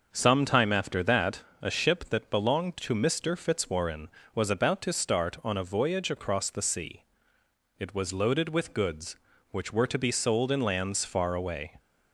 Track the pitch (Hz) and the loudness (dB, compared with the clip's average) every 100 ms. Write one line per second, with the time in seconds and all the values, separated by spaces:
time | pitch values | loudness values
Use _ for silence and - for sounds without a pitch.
0 | _ - 123 135 139 127 110 101 - 95 | _ 4 6 6 6 4 4 2 0 -2
1 | 90 120 90 - - _ 101 - - 175 | 2 2 2 -4 -18 _ -6 0 2 0
2 | - 110 - 107 107 147 180 - - 110 | -2 -4 0 0 2 0 -2 -8 -4 0
3 | 127 - 156 175 - 160 - 92 85 78 | 0 -2 -4 -4 -4 -4 -2 -2 -2 -4
4 | 78 - - - 104 98 131 190 - 165 | -12 -20 -8 -2 0 2 2 0 -4 -4
5 | - 95 85 - 113 98 90 101 147 190 | 0 2 0 -4 -4 -4 -2 0 0 -2
6 | 180 151 - 98 - - - 92 80 - | -4 -6 -2 -2 -2 -4 -4 -4 -8 -14
7 | _ _ _ _ _ _ _ _ 98 98 | _ _ _ _ _ _ _ _ -4 -2
8 | 92 95 107 139 160 160 - - 95 78 | -2 0 2 2 0 -2 -2 -2 -2 -2
9 | 80 - _ _ _ 98 - 107 127 135 | -12 -16 _ _ _ -6 -2 0 2 0
10 | 123 - 123 110 127 139 113 92 95 98 | 0 0 2 2 2 0 0 0 0 -4
11 | - 95 87 90 92 78 76 - _ _ | -2 0 0 -2 -4 -6 -10 -16 _ _
12 | _ | _